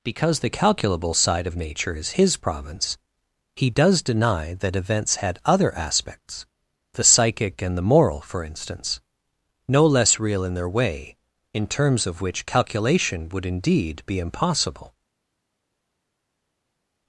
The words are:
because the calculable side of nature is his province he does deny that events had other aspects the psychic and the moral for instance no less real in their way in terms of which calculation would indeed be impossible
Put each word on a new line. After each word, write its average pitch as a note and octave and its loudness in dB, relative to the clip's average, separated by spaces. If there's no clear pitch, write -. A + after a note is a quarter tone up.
because D#3 0
the A#2+ -2
calculable F#2+ 0
side F2 2
of E2+ -6
nature D#2+ -6
is D#2 -8
his F#3+ 4
province D2+ -6
he C3 2
does E3 4
deny G#2+ 0
that F#2 -4
events G#2+ -2
had F#2 -4
other E3 2
aspects - -6
the A2 -4
psychic A2+ 2
and F2+ -2
the F2 0
moral G#2+ 4
for - -8
instance - -8
no C#3+ 6
less B2+ 4
real G#2 0
in F2+ -2
their F2 -2
way F2+ -2
in G#2+ -2
terms C3+ 2
of F2+ -6
which F#2 -4
calculation A2 0
would F#2 -4
indeed F2+ 0
be F#2 -2
impossible - -4